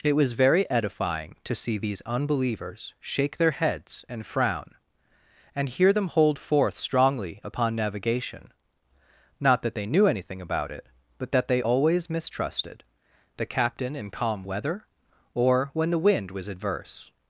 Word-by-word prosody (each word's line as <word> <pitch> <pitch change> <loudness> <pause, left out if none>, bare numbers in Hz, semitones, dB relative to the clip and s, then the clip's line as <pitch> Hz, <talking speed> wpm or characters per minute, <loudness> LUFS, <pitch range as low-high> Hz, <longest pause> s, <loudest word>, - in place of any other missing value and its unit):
It 150 -1 +4
was 145 -4 +3
very 135 +10 +5
edifying 110 -5 -2
to - - -3
see 115 -3 -1
these 105 -2 -4
unbelievers 130 -2 -2
shake 140 +2 -1
their 165 -1 +5
heads 160 +2 -3
and 115 -3 -8
frown, - - -1 0.8
and 140 -1 -1
hear 185 +10 +5
them 205 -2 0
hold 155 -4 +3
forth 145 -2 +2
strongly 130 -8 +1
upon 115 +2 -1
navigation: 110 +3 -3 0.9
not 130 -2 +5
that 115 - -2
they 105 -2 -4
knew 180 - +5
anything 95 - -1
about 90 - -3
it, - - -11 0.3
but - - -7
that 130 -1 +2
they 125 0 +3
always 155 +9 +2
mistrusted 165 0 -2 0.5
the - - -3
captain 125 +3 -1
in 105 -8 -8
calm 110 -4 -2
weather, 120 - -4 0.5
or 130 +2 +3
when 160 +2 0
the 165 -1 0
wind 155 - +4
was 95 +1 -7
adverse. 95 -2 -6
125 Hz, 155 wpm, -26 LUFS, 110-150 Hz, 0.9 s, very